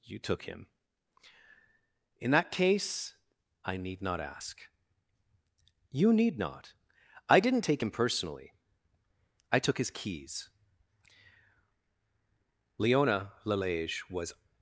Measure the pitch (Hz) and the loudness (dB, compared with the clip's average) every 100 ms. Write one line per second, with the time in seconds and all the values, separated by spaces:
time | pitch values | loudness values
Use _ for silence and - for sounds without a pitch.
0 | - 98 - 98 - 87 - _ _ _ | -12 -12 -4 -4 -4 -14 -16 _ _ _
1 | _ _ - - - - _ _ _ _ | _ _ -20 -20 -20 -20 _ _ _ _
2 | _ _ 123 147 - - 185 202 - - | _ _ 2 2 2 2 2 2 -2 -8
3 | - _ _ _ _ _ - 95 92 92 | -10 _ _ _ _ _ -8 -6 -6 -4
4 | 95 87 71 - - - - _ _ _ | -4 -4 -6 -10 -14 -16 -20 _ _ _
5 | _ _ _ _ _ _ _ _ _ 131 | _ _ _ _ _ _ _ _ _ 2
6 | 214 220 226 131 80 67 - _ _ _ | 4 6 2 0 -6 -6 -20 _ _ _
7 | _ - - 131 240 254 180 147 110 - | _ -20 6 6 6 0 0 0 0 0
8 | 117 - 85 67 69 _ _ _ _ _ | 0 0 -6 -10 -14 _ _ _ _ _
9 | _ _ _ _ _ 127 - 135 123 - | _ _ _ _ _ 2 2 -2 -4 -4
10 | 107 80 67 - - _ _ _ _ _ | -8 -8 -10 -14 -14 _ _ _ _ _
11 | _ - - _ _ _ _ _ _ _ | _ -20 -20 _ _ _ _ _ _ _
12 | _ _ _ _ _ _ _ - 110 131 | _ _ _ _ _ _ _ -2 2 4
13 | 139 101 98 - 107 101 95 82 82 - | 4 0 -4 -10 -4 -2 0 -2 -4 -8
14 | - 90 85 - _ _ | -8 -8 -8 -12 _ _